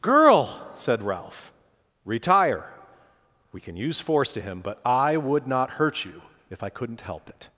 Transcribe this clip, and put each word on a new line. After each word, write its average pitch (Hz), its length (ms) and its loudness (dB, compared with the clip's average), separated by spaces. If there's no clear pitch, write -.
'Girl!' 247 720 4
said 113 280 0
Ralph, 95 500 -8
'retire! 156 680 0
We 92 100 -14
can 85 140 -14
use 139 240 -4
force 147 340 0
to 104 80 -6
him, 90 200 -10
but 101 220 -10
I 135 320 2
would 139 320 0
not 131 240 0
hurt 151 320 -2
you 90 180 -16
if 92 120 -12
I 98 60 -6
couldn't 117 340 -10
help 82 260 -10
it. - 180 -20